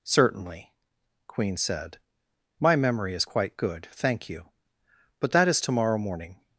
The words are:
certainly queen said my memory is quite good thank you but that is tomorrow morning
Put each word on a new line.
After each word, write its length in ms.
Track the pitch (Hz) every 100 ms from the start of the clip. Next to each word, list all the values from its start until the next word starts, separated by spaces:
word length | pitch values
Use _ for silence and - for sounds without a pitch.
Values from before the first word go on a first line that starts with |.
certainly 680 | - - 127 101 90 82 - _ _ _ _ _ -
queen 300 | - 101
said 440 | 87 - 82 82 - _ _ _ _ _ _
my 160 | 160
memory 380 | 160 131 117 98
is 120 | 90
quite 340 | - 113 98 -
good 300 | 104 82 -
thank 380 | - 131 113 -
you 220 | 80 80 _ _ _ _ _ _ _
but 120 | 131
that 160 | 170 180
is 140 | 160
tomorrow 360 | - 123 110 110
morning 480 | 104 85 85 90 _